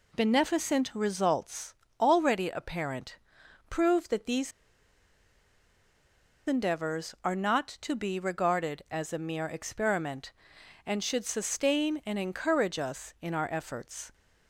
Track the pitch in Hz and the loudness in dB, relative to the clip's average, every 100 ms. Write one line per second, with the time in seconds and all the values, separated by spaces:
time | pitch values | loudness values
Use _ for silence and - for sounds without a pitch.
0 | _ - 220 254 302 330 - 277 262 214 | _ 0 4 4 4 0 2 0 0 0
1 | 208 185 185 143 - - - _ _ _ | -2 2 4 4 -2 -14 -14 _ _ _
2 | 247 339 302 202 180 - - 170 151 131 | 6 6 6 2 0 -4 -6 -4 -4 -4
3 | - - _ _ - - _ - 339 349 | -8 -18 _ _ -20 -20 _ 2 4 4
4 | - 214 - 247 269 - _ _ _ _ | 2 -4 0 -2 -2 -10 _ _ _ _
5 | _ _ _ _ _ _ _ _ _ _ | _ _ _ _ _ _ _ _ _ _
6 | _ _ _ _ - 269 196 165 160 160 | _ _ _ _ 0 2 2 2 0 -2
7 | 160 - 180 185 202 247 - - - 262 | -6 -4 -2 0 2 2 0 -12 -6 -2
8 | 202 185 185 175 175 180 160 147 - 160 | -2 -2 -4 2 2 2 0 -6 -6 -6
9 | 156 165 160 160 160 160 - - 220 190 | -4 -4 -4 -4 -4 -6 -10 -2 0 0
10 | 151 135 - _ - - - - - 208 | -2 -8 -12 _ -20 -20 -20 -16 -4 -4
11 | - 254 - 220 202 - 277 294 302 302 | 0 -2 -2 -4 -4 0 2 2 0 -2
12 | 214 208 185 - 320 311 196 165 135 131 | -4 -2 -4 -2 0 2 2 0 -4 -6
13 | - - 170 165 156 160 - 120 - - | -14 -10 -4 -2 -2 -4 -6 -12 -10 -14
14 | - _ _ _ | -14 _ _ _